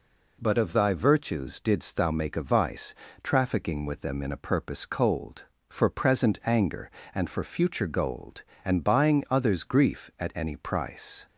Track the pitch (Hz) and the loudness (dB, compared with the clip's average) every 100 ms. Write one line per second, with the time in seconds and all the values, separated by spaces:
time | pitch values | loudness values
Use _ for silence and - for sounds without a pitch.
0 | _ _ _ _ 113 107 98 107 104 87 | _ _ _ _ 0 2 2 2 2 4
1 | 117 147 - 76 64 - 110 98 - - | 4 2 0 -6 -6 -4 0 0 0 -2
2 | 85 80 78 - 69 117 76 - - - | 0 0 -2 -4 0 2 2 -6 -14 -16
3 | - - - 135 127 - - 76 71 73 | -20 -14 -2 0 0 -2 -2 -4 -4 -4
4 | 71 69 69 69 - 87 - 71 - - | -4 -4 -4 -6 -2 -2 -2 -10 -8 0
5 | 120 78 - - - _ _ - 107 - | 0 0 -6 -18 -20 _ _ 0 0 2
6 | 135 131 117 101 - 117 92 - - - | 2 4 2 2 0 2 0 -2 -12 -18
7 | - 98 85 - - - 175 - 90 85 | -8 -4 -2 -4 -6 0 0 0 -2 0
8 | 69 60 50 - - - 95 92 78 120 | -2 -4 -12 -18 -20 -10 0 2 4 4
9 | 151 147 - 131 117 90 - 131 123 69 | 4 2 2 0 2 0 2 2 2 0
10 | - - 87 85 80 71 - 90 65 - | -16 -8 -6 -4 -4 -6 -4 -4 -4 -10
11 | - - - | -14 -14 -16